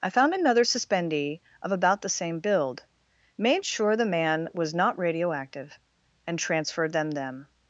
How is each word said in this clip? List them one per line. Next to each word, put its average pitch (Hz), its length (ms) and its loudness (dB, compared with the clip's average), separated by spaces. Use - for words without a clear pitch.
I 190 60 -2
found 269 240 4
another 262 300 4
suspendee 165 760 0
of 185 100 -4
about 190 300 2
the 196 80 -6
same 165 300 -4
build, 160 440 0
made 294 300 0
sure 214 320 0
the 233 80 2
man 165 480 0
was 160 200 -2
not 180 240 2
radioactive, 165 800 -4
and 170 140 -4
transferred 160 560 -2
them 156 200 -2
them. 135 360 -8